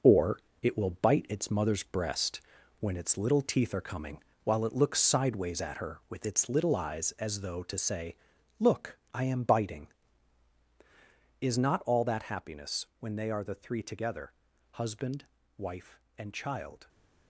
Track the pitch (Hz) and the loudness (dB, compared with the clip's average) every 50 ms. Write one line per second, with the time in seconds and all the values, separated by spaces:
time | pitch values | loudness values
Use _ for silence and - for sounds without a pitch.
0 | - 135 104 85 78 95 - - _ _ _ _ - 120 - - 101 92 87 - | 12 10 10 10 6 2 -2 -4 _ _ _ _ -2 0 0 2 -2 -2 0 4
1 | - 110 139 160 - - 110 95 - - 104 104 107 110 107 98 - _ - 92 | 4 4 4 4 2 -4 -6 -6 -4 -2 0 0 2 2 0 -2 -4 _ -4 -2
2 | 87 76 - - - - - - _ _ - - - _ _ _ - 104 92 90 | -2 -2 -2 -2 -4 -4 -6 -10 _ _ -20 -20 -20 _ _ _ -4 -4 -4 -4
3 | 85 - - 95 101 123 147 143 139 - - 135 120 - - 95 - - 92 85 | -4 -4 -4 -2 2 2 2 2 2 2 0 0 0 2 -2 -6 -4 -6 -8 -8
4 | 78 73 71 - _ _ _ _ _ - 110 110 110 113 - 123 143 139 - - | -8 -8 -10 -12 _ _ _ _ _ 0 2 2 2 0 4 2 2 2 4 2
5 | - - - 131 135 135 110 98 90 87 85 - 87 76 73 - 90 78 80 - | 2 4 4 4 2 0 0 -2 -4 -4 -2 -4 -4 -6 -6 -6 -8 -8 -8 -12
6 | _ _ - - - 110 95 - - - 120 151 165 170 135 92 82 76 76 80 | _ _ -12 -6 -6 -2 0 0 0 2 0 2 2 2 0 0 -2 -4 -6 -6
7 | 82 - - - 107 110 104 101 98 92 87 90 92 - - 95 - - 104 85 | -6 -6 -6 -4 -4 -4 -4 -4 -6 -6 -6 -6 -6 -6 -6 -4 -2 -2 -4 -4
8 | 82 85 - _ _ _ _ _ _ _ _ _ 214 240 170 - - - - _ | -6 -8 -10 _ _ _ _ _ _ _ _ _ 4 4 4 4 -4 -16 -18 _
9 | _ _ - 120 131 131 131 123 120 - 110 113 107 92 85 71 73 - _ _ | _ _ -4 -2 -2 0 0 0 4 4 4 4 4 -2 -6 -12 -12 -18 _ _
10 | _ _ _ _ _ _ _ _ _ _ _ _ _ _ _ _ - _ - - | _ _ _ _ _ _ _ _ _ _ _ _ _ _ _ _ -20 _ -20 -20
11 | - - _ _ _ _ _ _ 139 131 117 123 127 139 - - - - 120 120 | -20 -20 _ _ _ _ _ _ -2 0 2 2 2 2 2 0 0 2 2 2
12 | 120 120 113 110 - - 104 92 _ - 78 73 73 - - - - _ _ _ | 2 2 0 -2 -2 -4 -6 -6 _ -10 -12 -12 -10 -8 -8 -8 -8 _ _ _
13 | - 113 107 104 110 110 110 104 101 104 95 - - - 123 113 - - 107 - | -8 -6 -4 -4 -2 -2 -2 -4 -4 -6 -8 -10 -6 -6 -6 -4 -4 -6 -6 -4
14 | 110 117 98 78 69 - _ _ _ _ _ _ _ _ - - 120 113 107 - | -4 -4 -4 -6 -12 -14 _ _ _ _ _ _ _ _ -6 -6 -4 -4 -4 -6
15 | 135 123 135 143 - _ _ _ _ _ _ - 101 90 90 90 - - - _ | -6 -6 -6 -8 -10 _ _ _ _ _ _ -8 -8 -8 -8 -8 -14 -18 -20 _
16 | _ _ _ - 110 104 98 - - 143 139 104 73 73 73 - - _ _ _ | _ _ _ -12 -12 -10 -10 -8 -6 -6 -6 -6 -8 -10 -14 -18 -20 _ _ _
17 | _ _ _ _ _ | _ _ _ _ _